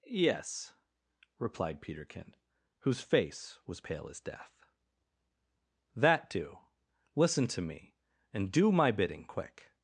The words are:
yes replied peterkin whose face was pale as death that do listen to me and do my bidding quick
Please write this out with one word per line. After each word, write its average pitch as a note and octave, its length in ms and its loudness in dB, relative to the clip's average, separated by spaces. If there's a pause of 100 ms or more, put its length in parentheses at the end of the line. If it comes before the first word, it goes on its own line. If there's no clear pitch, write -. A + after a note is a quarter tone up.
yes E3 680 0 (640)
replied E2 420 -4
peterkin D#2 540 -12 (440)
whose C3 220 0
face - 640 -2
was F2 160 -10
pale D2+ 280 -10
as C#2+ 120 -16
death - 460 -16 (1300)
that D#3 340 4
do D#2 300 -6 (560)
listen C#3+ 320 4
to - 140 -4
me D#2 340 -10 (360)
and G2 200 -2
do G3+ 200 4
my D3+ 200 6
bidding E2+ 340 -2
quick - 460 -12 (120)